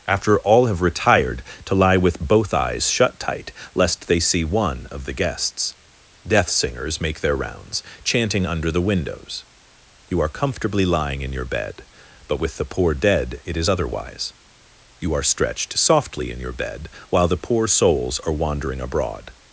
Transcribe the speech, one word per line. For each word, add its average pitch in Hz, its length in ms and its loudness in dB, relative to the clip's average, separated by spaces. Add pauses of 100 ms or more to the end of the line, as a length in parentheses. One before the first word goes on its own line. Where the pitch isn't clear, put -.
After 101 320 4
all 113 260 6
have 95 160 0
retired 82 600 2 (220)
to 98 100 -2
lie 95 220 6
with 90 220 2
both 104 340 2
eyes 64 360 -2
shut - 300 0
tight - 340 -6 (220)
lest - 320 2
they 85 120 2
see 82 240 0
one 76 440 -2
of 67 180 -10
the 65 80 -8
guests, - 640 -4 (500)
death 101 240 2
singers 67 520 -4
make 80 180 -2
their 73 160 0
rounds, 57 480 -8 (200)
chanting 107 420 0
under 82 260 -2
the 87 100 0
windows: 90 640 -4 (640)
"You 90 120 0
are 76 160 0
comfortably 104 500 0
lying 76 360 0
in 65 120 -6
your 65 120 -6
bed, 57 380 -6 (440)
But 73 120 -2
with - 180 -4
the - 80 -2
poor 85 300 0
dead 69 500 0
it 85 100 -6
is 82 140 0
otherwise; 64 640 -4 (720)
You 80 120 -2
are 71 100 0
stretched - 540 -2
softly 73 540 2
in 60 80 -10
your 62 140 -8
bed 60 340 -8 (220)
While 90 180 4
the 85 80 2
poor 113 320 0
souls 69 520 2
are - 120 -4
wandering 73 480 -2
abroad. 62 540 -6 (200)